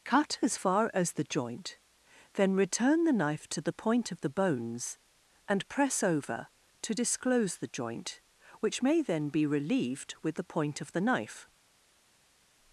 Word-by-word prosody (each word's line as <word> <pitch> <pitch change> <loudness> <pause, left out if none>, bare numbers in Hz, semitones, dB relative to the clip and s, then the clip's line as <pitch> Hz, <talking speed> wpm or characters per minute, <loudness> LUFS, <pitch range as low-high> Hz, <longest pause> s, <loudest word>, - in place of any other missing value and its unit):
Cut 285 +4 +3
as 290 -8 +2
far 205 +4 +2
as 180 -3 +1
the 155 - -2
joint, 120 -1 -5 0.6
then 195 -1 +4
return 245 - +4
the 320 - +5
knife 150 - 0
to 170 - -3
the 170 - -2
point 225 +2 0
of 175 - -10
the 160 - -2
bones, 125 -9 -1 0.5
and 195 -5 0
press 275 -4 +2
over, 145 - -1 0.3
to 225 - -2
disclose 240 -3 +2
the - - -7
joint, 115 -3 -7 0.4
which 220 +3 -1
may 310 +6 +5
then 160 - -1
be 150 0 +2
relieved 145 - -1
with 160 - -3
the 195 - -5
point 150 -5 -3
of 155 - -10
the 170 - -1
knife. 255 - -1
185 Hz, 160 wpm, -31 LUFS, 150-235 Hz, 0.6 s, the